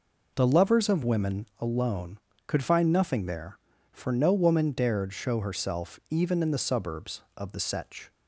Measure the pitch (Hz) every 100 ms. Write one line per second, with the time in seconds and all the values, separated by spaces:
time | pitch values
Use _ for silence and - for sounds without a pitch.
0 | _ _ _ - 127 156 196 233 220 185
1 | 120 110 98 98 107 _ 117 120 123 98
2 | 87 107 _ _ - 147 139 170 170 175
3 | 185 120 92 85 80 - _ _ _ -
4 | 127 123 156 196 170 165 156 131 123 104
5 | 98 - - 117 101 92 - 87 87 -
6 | _ 160 170 175 160 139 - 123 90 80
7 | - - _ - 101 101 - 92 - -
8 | - _